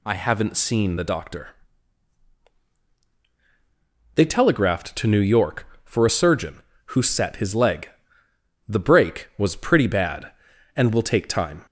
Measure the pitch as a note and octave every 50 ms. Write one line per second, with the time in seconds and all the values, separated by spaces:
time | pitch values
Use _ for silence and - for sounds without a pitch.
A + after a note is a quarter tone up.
0 | _ G#2+ G2+ F#2+ - B2+ A2+ G#2 G#2+ - - - - - B2 A2 G#2 F#2 F2 F2+
1 | E2+ - F#2 D#2+ - - - D2+ C#2+ - _ _ _ _ _ _ _ _ _ _
2 | _ _ _ _ _ _ _ _ _ _ _ _ _ _ _ _ _ _ _ _
3 | _ _ _ _ _ _ _ _ _ _ _ _ _ _ _ _ _ _ _ _
4 | _ _ _ - D#3+ D#3+ - A#3 C4 A#3+ C3 G#2 G2 F2+ F2 - - - - -
5 | - A2 G#2 G#2 G2+ G2 A2+ A#2 G#2 D2+ - - - - - - _ - - A#2
6 | A2+ A2+ - - F3+ F3 D#3+ - F2+ D2+ C#2+ - _ _ _ _ _ - - C3
7 | A#2+ - - - G#2 E2+ - - G#2+ F#2+ G2+ A2+ B2 G#2+ E2+ D#2 - - _ _
8 | _ _ _ _ _ _ _ _ _ _ _ _ _ - G#2 G#2 F2+ - E3+ F3
9 | G#2+ E2 - - - - _ - G2+ F#2+ - - - - F3 D#3+ C3 G2 - G2+
10 | F#2 E2 C#2+ - - - _ _ _ _ _ _ _ _ _ - B2 A#2 G#2+ A#2
11 | A2 - - G2+ - - - G#2+ F2 D#2 D2+ E2+ - _